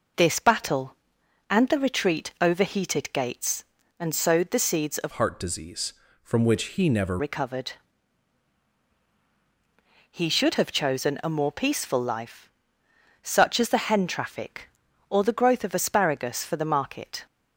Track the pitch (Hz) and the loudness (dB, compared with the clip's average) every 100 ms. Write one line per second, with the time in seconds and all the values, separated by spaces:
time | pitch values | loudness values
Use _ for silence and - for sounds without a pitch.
0 | _ - 170 - - 220 - 139 131 _ | _ 2 2 6 4 4 -2 -4 -4 _
1 | _ _ _ _ _ 202 254 294 269 - | _ _ _ _ _ 2 4 2 0 0
2 | 190 160 - _ 175 175 196 202 180 151 | 0 0 -6 _ 0 2 -2 -2 -4 -4
3 | - 139 123 - - - - _ _ _ | -4 -6 -6 -6 -6 -6 -10 _ _ _
4 | 170 - - 165 175 247 - 165 151 - | -6 -2 2 2 2 0 0 -2 -2 -4
5 | 160 - 104 - 90 80 80 98 - - | -8 -2 -2 -2 -6 -6 -10 -8 -10 -10
6 | _ _ - 117 117 110 - - 180 107 | _ _ -2 2 4 2 0 0 2 2
7 | 95 90 147 - 131 131 131 - _ _ | 0 -2 -4 -4 -6 -6 -8 -14 _ _
8 | _ _ _ _ _ _ _ _ _ _ | _ _ _ _ _ _ _ _ _ _
9 | _ _ _ _ _ _ _ _ _ _ | _ _ _ _ _ _ _ _ _ _
10 | _ - 165 - 294 - 180 - 143 131 | _ -6 -2 2 2 2 -2 0 0 0
11 | 147 143 160 156 143 - 277 294 - 131 | -2 -2 -4 -2 -2 0 -2 -2 -2 -2
12 | 123 113 117 - - _ _ _ _ _ | -2 -6 -8 -18 -20 _ _ _ _ _
13 | _ _ - - 180 - 233 233 - 214 | _ _ 0 4 4 4 2 0 2 0
14 | 180 - 123 - 110 - - _ _ _ | 0 -4 -8 -10 -12 -14 -20 _ _ _
15 | _ 202 202 226 247 254 196 180 - 208 | _ 2 2 4 2 4 0 -2 0 2
16 | 180 143 120 - - 160 156 147 131 - | 2 0 -4 -6 -6 -4 0 0 -2 -10
17 | - - - _ _ | -14 -16 -18 _ _